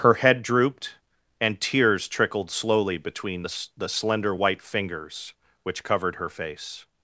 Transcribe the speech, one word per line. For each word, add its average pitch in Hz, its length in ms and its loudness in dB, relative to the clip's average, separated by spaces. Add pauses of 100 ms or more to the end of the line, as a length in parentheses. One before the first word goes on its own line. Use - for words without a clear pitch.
Her 117 140 8
head 127 260 4
drooped, 123 540 0 (460)
and 107 180 0
tears 113 480 2
trickled 104 440 -2
slowly 104 460 0
between 87 460 -6
the - 340 -8
the 95 140 -6
slender 107 460 0
white 95 280 2
fingers 85 720 -6 (300)
which - 220 -6
covered 92 320 0
her 85 120 -6
face. - 560 -10 (180)